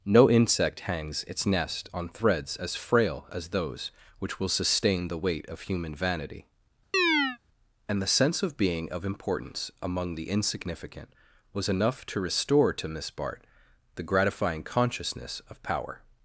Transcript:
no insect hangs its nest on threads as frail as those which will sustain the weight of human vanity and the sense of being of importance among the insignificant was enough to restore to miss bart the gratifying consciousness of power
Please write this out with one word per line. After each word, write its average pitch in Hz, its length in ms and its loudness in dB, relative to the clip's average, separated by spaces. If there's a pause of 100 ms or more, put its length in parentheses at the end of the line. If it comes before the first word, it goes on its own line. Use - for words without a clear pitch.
no 120 260 10
insect 113 500 4
hangs 78 440 -4
its - 200 -6
nest 92 460 0
on 87 160 -4
threads 85 480 0
as 90 180 -6
frail - 560 0
as 85 200 -8
those 78 400 -4 (280)
which - 220 -6
will 95 80 0
sustain 92 600 0
the 85 100 -4
weight 80 320 -2
of 80 120 -10
human 85 320 -4
vanity 82 520 -4 (1400)
and 101 140 0
the 98 100 -2
sense 151 300 2
of 165 140 -4
being 85 340 0
of 85 140 -6
importance - 680 -4 (100)
among 90 360 -4
the 80 120 -8
insignificant 85 840 -4 (400)
was 101 140 -2
enough 101 380 2
to - 140 -4
restore 104 520 2
to - 160 -6
miss 80 240 -8
bart - 340 -6 (480)
the - 80 -8
gratifying 92 600 0
consciousness - 840 -2
of - 140 -16
power - 400 -4 (220)